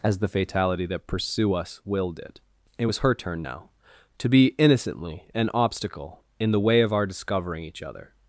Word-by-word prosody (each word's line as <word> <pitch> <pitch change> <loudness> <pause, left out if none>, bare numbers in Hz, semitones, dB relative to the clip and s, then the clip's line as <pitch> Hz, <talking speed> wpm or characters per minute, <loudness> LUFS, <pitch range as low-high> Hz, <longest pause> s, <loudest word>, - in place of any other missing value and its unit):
As 105 -2 +1
the 105 - -1
fatality 95 -1 -1
that - - -7
pursue 105 -3 -1
us 90 -1 -6
willed 95 -5 -3
it, - - -16 0.4
it 115 - 0
was 110 -2 -1
her 135 -1 +4
turn 90 -9 -8
now 65 -5 -11 0.5
to 125 - -1
be 130 +1 +7
innocently 120 - +2
an 115 0 0
obstacle 120 -1 -3 0.2
in 110 0 +1
the 105 - +3
way 115 +3 +5
of 110 -2 +2
our 105 -1 +2
discovering 90 -3 -5
each 80 +2 -13
other. - - -14
100 Hz, 190 wpm, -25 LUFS, 90-115 Hz, 0.5 s, be